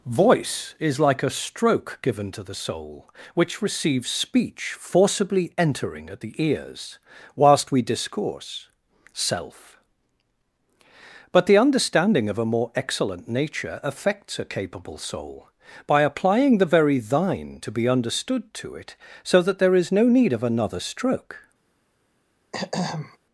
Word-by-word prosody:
Voice 120 -3 +2
is 155 -3 -1
like 140 -3 +3
a 140 - 0
stroke 230 - -1
given 105 -6 -4
to - - -12
the - - -13
soul, 75 -2 -10 0.3
which 170 0 0
receives 155 - -1
speech 250 -4 -1
forcibly 190 -1 +1
entering 125 - -2
at - - -16
the 110 0 -12
ears 155 -3 -4 0.4
whilst 145 -1 +6
we 130 -2 +3
discourse; - - -6 0.4
self - - -5 1.5
but 180 0 +5
the 200 - +8
understanding 220 - +3
of 105 - -5
a 115 - 0
more 115 +1 -1
excellent 95 -8 -4
nature 140 +6 -4
affects 200 +9 -4
a - - -5
capable - - -10
soul, - - -11 0.4
by 150 -1 +4
applying 210 - +3
the 190 - +5
very 150 -6 +4
thine 120 - -2
to 130 - -10
be 120 +2 -1
understood 130 - -2
to 385 +2 -11
it, - - -16 0.3
so 185 -1 +5
that 195 +1 -2
there 185 -1 +4
is 180 0 +2
no 210 +4 +5
need 245 -3 +5
of - - -2
another 110 -7 -2
stroke. 260 0 -5
150 Hz, 135 wpm, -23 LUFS, 120-200 Hz, 1.5 s, the